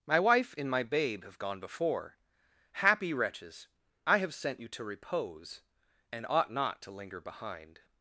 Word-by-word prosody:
My 155 Hz, +2 st, +5 dB
wife 240 Hz, +6 st, +5 dB
and 140 Hz, -2 st, -4 dB
my 130 Hz, 0 st, +2 dB
babe 115 Hz, -, 0 dB
have 95 Hz, -, -17 dB
gone 100 Hz, -1 st, -5 dB
before. -, -, -3 dB, 0.6 s
Happy 195 Hz, -4 st, +5 dB
wretches! -, -, -4 dB, 0.4 s
I 210 Hz, -, +8 dB
have 190 Hz, -6 st, -3 dB
sent 140 Hz, -3 st, -5 dB
you 115 Hz, -, -12 dB
to 120 Hz, -, -9 dB
repose, 105 Hz, -2 st, -6 dB, 0.5 s
and -, -, -7 dB
ought -, -, +3 dB
not -, -, -2 dB
to 95 Hz, -, -13 dB
linger 95 Hz, -2 st, -11 dB
behind." 80 Hz, -1 st, -12 dB
130 Hz, 165 wpm, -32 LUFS, -, 0.6 s, I